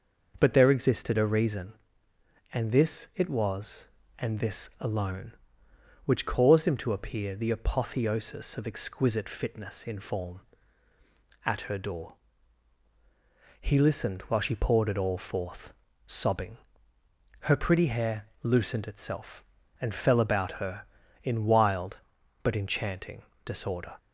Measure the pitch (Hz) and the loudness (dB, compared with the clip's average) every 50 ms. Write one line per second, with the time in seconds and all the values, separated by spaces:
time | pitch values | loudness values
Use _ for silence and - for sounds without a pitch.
0 | _ _ _ _ _ _ _ - 147 127 - 135 127 131 139 123 - 135 113 - | _ _ _ _ _ _ _ 2 2 6 8 6 6 8 6 4 2 2 2 2
1 | - - 110 110 107 104 107 110 117 107 104 98 90 107 - _ _ _ _ _ | -2 -2 0 0 2 2 2 2 2 0 -2 -6 -10 -10 -16 _ _ _ _ _
2 | _ _ _ _ _ _ _ _ _ _ - 120 113 110 110 131 156 160 - - | _ _ _ _ _ _ _ _ _ _ -4 -4 -2 4 4 4 4 4 2 -4
3 | - - _ - 180 - 143 113 107 101 95 95 101 - - - - _ _ _ | -6 -10 _ -4 -4 -2 0 0 0 0 -2 -4 -8 -10 -10 -12 -14 _ _ _
4 | _ _ _ - - 113 110 104 113 107 - - - - - _ - 117 107 110 | _ _ _ -6 -4 -4 -2 -2 -2 -2 0 -2 -2 -4 -6 _ -6 -2 -2 -2
5 | 101 95 92 95 98 113 - _ - _ _ _ _ _ - _ _ - - _ | -2 -2 -4 -6 -10 -14 -18 _ -20 _ _ _ _ _ -20 _ _ -20 -20 _
6 | - - 127 - - - - - 123 131 160 160 - 180 143 - - 123 104 98 | -2 0 0 0 0 -4 0 4 6 6 6 6 6 0 -2 -2 -2 -4 -4 -4
7 | - - - 110 101 98 95 101 117 113 113 107 - - - 127 117 - - 131 | -6 -8 -8 -6 -6 -6 -6 -4 -2 -2 -4 0 -2 0 0 0 -4 -2 -4 -2
8 | 117 107 107 113 - - - - - - - - 101 113 - - - - - - | -2 0 -2 -2 -4 -6 -6 -6 -6 -6 -6 -6 -8 -4 -2 -2 -2 -2 0 0
9 | 135 123 107 110 101 - - - - 117 - 110 101 95 - - - 120 107 98 | 2 2 2 0 -2 -6 -8 -6 -6 -6 -6 -10 -10 -6 -6 -6 -6 -6 -8 -10
10 | - - 113 98 90 90 90 92 _ _ _ _ _ _ _ _ _ _ _ _ | -6 -6 -6 -6 -6 -8 -10 -14 _ _ _ _ _ _ _ _ _ _ _ _
11 | _ _ _ _ _ _ - _ - - 104 - - - 104 95 95 101 87 82 | _ _ _ _ _ _ -20 _ -4 -2 -2 -2 -4 -6 -6 -4 -4 -6 -6 -6
12 | 80 - - _ _ _ _ _ _ _ _ _ _ _ _ _ _ _ _ _ | -8 -12 -16 _ _ _ _ _ _ _ _ _ _ _ _ _ _ _ _ _
13 | _ _ _ _ _ _ _ _ _ - - _ - - 147 139 143 151 147 - | _ _ _ _ _ _ _ _ _ -20 -20 _ 0 2 4 4 4 4 2 2
14 | - 104 95 92 - - 117 104 - - 117 - - - 120 113 110 104 98 101 | -2 -4 -4 -6 -4 -2 -2 -2 0 -2 0 0 2 4 4 2 2 2 -2 0
15 | 95 95 92 90 - - - 95 90 87 - - - - - _ _ _ _ _ | 0 -2 -2 -4 -6 -4 -4 -4 -4 -6 -10 -16 -18 -20 -20 _ _ _ _ _
16 | _ - - - - 113 92 - 98 98 113 - _ _ _ _ _ _ _ _ | _ -2 0 2 2 2 0 0 -6 -10 -12 -18 _ _ _ _ _ _ _ _
17 | _ _ _ _ _ _ - - - - 147 - - - 170 165 175 139 113 117 | _ _ _ _ _ _ -20 -8 2 2 2 2 4 2 2 4 4 0 0 -2
18 | 117 113 110 104 - - _ _ - 120 123 123 107 - - 110 101 - - - | -2 -2 -2 -4 -10 -16 _ _ 0 2 4 4 4 2 0 -2 -6 -6 -8 -8
19 | - - 98 - - - - - _ _ _ _ _ _ _ _ 131 117 - - | -6 -6 -6 -8 -8 -16 -20 -20 _ _ _ _ _ _ _ _ -6 -6 -4 0
20 | - 143 123 120 113 104 110 98 92 95 - - 104 92 92 98 - _ _ - | 2 4 6 6 4 4 2 0 0 -4 -6 -6 -6 -6 -6 -10 -16 _ _ -20
21 | _ _ _ _ _ 135 117 113 107 107 110 110 110 101 95 92 90 95 - - | _ _ _ _ _ -4 -2 -2 2 6 6 8 8 6 4 0 -6 -8 -12 -18
22 | _ _ _ _ _ _ _ _ _ - 101 107 98 90 - - 120 101 92 90 | _ _ _ _ _ _ _ _ _ -2 0 0 -4 -4 -4 -4 -4 -6 -6 -8
23 | - - 92 104 - _ _ _ _ - 98 - - 107 92 87 85 - - - | -10 -12 -14 -16 -18 _ _ _ _ -4 -4 -2 -2 -2 -4 -6 -8 -12 -16 -18
24 | _ _ | _ _